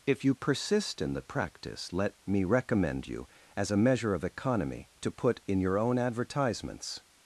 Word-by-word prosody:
If 135 -1 +2
you 135 - +7
persist 185 - 0
in 70 - -1
the 70 - -4
practice, - - -6
let 100 +3 0
me 95 0 +2
recommend 95 - +2
you, - - -8 0.3
as 100 0 -1
a 105 - +2
measure 115 -2 +4
of 85 - -5
economy, 65 -4 -2
to - - -2
put - - +1
in 95 -1 +2
your 95 +1 +2
own 120 +4 +3
advertisements. 125 0 -2
105 Hz, 175 wpm, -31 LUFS, 95-125 Hz, 0.3 s, you